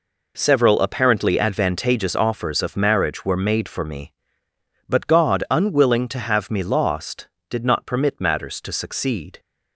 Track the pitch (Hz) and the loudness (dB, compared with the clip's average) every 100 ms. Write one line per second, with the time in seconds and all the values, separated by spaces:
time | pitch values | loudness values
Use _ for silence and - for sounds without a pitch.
0 | _ _ _ - - 131 117 104 101 - | _ _ _ -6 0 4 6 4 0 2
1 | 131 107 104 90 110 101 92 90 123 120 | 2 2 2 0 0 0 -2 0 -2 0
2 | 95 - 110 110 80 73 87 - 101 107 | -2 0 -2 -2 -4 -4 -4 0 2 2
3 | 82 - 98 92 98 110 - - 78 71 | 0 -2 -2 0 0 -2 -4 -6 -6 -8
4 | 73 _ _ _ _ _ _ _ - 127 | -12 _ _ _ _ _ _ _ -4 -4
5 | - 165 147 95 - 135 202 147 131 120 | 2 2 4 0 0 0 0 4 4 4
6 | 123 127 107 107 101 107 90 139 117 78 | -2 -6 -2 -2 0 -4 0 0 0 -2
7 | - - - _ _ 120 120 120 - 123 | -8 -16 -20 _ _ -4 0 -2 -2 -2
8 | 143 _ 87 78 69 - - - - - | -2 _ -2 -2 -4 -10 -10 -10 -8 -6
9 | 135 107 80 - _ _ _ | -4 -4 -8 -18 _ _ _